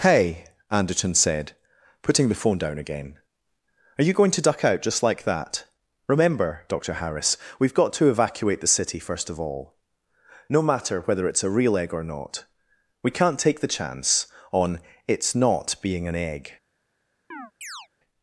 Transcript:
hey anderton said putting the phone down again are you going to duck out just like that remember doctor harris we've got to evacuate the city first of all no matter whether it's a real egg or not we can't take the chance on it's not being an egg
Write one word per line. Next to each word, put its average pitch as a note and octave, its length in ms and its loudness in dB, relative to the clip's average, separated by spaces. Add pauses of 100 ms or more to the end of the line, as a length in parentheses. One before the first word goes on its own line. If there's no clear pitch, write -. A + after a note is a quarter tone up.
hey G#2 440 4 (260)
anderton F#2 420 0
said D#2 380 0 (500)
putting D3 260 2
the G#2 140 0
phone G#2 160 2
down D2+ 220 -4
again C#2+ 400 -10 (800)
are D3 40 4
you F3 100 4
going G3 180 6
to F3 100 0
duck D3 240 2
out G2+ 160 4
just - 220 -2
like A2 220 0
that E2+ 400 -4 (420)
remember C3 600 2
doctor E2 260 -4
harris D#2 440 -4 (220)
we've C3 160 0
got D#3 180 2
to D3+ 160 4
evacuate G#2+ 520 0
the - 60 -2
city - 300 0
first - 320 -8
of D#2+ 100 -10
all C#2 360 -8 (760)
no D#3 140 2
matter B2 380 0
whether F#2 260 0
it's - 160 -2
a G2 80 0
real A2 260 2
egg F2 160 -4
or E2 100 -6
not D#2 420 -10 (580)
we B2+ 80 0
can't F3 260 2
take D3+ 220 2
the C#3+ 80 -2
chance C2+ 580 -2 (260)
on F2 280 0 (280)
it's - 280 -2
not A#2+ 480 0
being F2+ 240 -2
an E2+ 80 -4
egg D#2+ 360 -6 (1700)